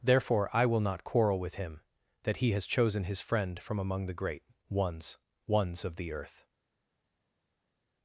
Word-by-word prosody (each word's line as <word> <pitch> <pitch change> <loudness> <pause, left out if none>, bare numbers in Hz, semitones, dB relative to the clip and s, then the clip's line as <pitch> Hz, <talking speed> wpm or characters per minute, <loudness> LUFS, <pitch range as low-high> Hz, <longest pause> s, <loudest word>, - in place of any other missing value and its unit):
"Therefore 120 -5 +4
I 115 +2 +5
will 115 -2 +3
not 95 -3 -1
quarrel 105 -5 +3
with 90 -1 -6
him 80 -5 -7 0.4
that - - 0
he 125 -2 +3
has 100 -4 +1
chosen 105 -5 +3
his 100 +1 +1
friend 95 -3 -1
from 105 - -4
among 95 0 -2
the 95 - -5
great 85 - -5 0.3
ones 90 -5 0 0.3
ones 95 -5 +3
of 90 -3 -5
the 85 -2 -6
earth. - - -10
100 Hz, 165 wpm, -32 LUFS, 90-110 Hz, 0.4 s, I